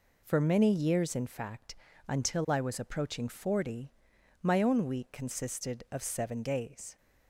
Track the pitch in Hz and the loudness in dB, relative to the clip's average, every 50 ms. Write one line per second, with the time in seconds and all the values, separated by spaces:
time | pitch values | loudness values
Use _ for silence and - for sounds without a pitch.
0 | _ _ _ _ _ - - 151 147 156 175 202 220 214 202 170 147 156 170 180 | _ _ _ _ _ 0 2 4 4 6 6 6 6 6 6 4 4 4 4 4
1 | 175 - - 127 123 120 - - 113 101 107 - _ - - - - - - - | 2 2 0 -4 -4 -4 -6 -8 -8 -8 -10 -12 _ -18 -18 -18 -20 -20 -20 -18
2 | - - 139 139 123 - - 170 160 156 147 139 131 127 123 - 120 _ - 156 | -6 -2 -2 0 0 0 0 0 2 2 2 2 0 -2 -4 -6 -8 _ -2 -4
3 | 147 - - - 120 120 - - - 185 202 208 175 127 113 117 131 139 _ _ | -4 -4 -4 -6 -6 -6 -6 -6 -2 0 0 0 0 -2 -6 -6 -10 -12 _ _
4 | _ _ _ _ _ _ _ _ - 180 180 190 208 240 262 240 175 131 131 127 | _ _ _ _ _ _ _ _ 2 2 4 6 4 4 4 2 2 0 -2 -4
5 | 120 _ - - 135 123 - - 131 123 - - - 127 123 117 - _ - 135 | -4 _ -8 -8 -8 -6 -4 -4 -6 -6 -6 -6 -6 -6 -6 -8 -8 _ -8 -6
6 | - - - - 117 113 120 117 113 131 139 127 117 - - - - - - _ | -6 -6 -4 -4 -4 -2 -4 -4 -2 -2 -2 -2 -4 -6 -12 -14 -16 -16 -16 _
7 | _ _ _ _ _ | _ _ _ _ _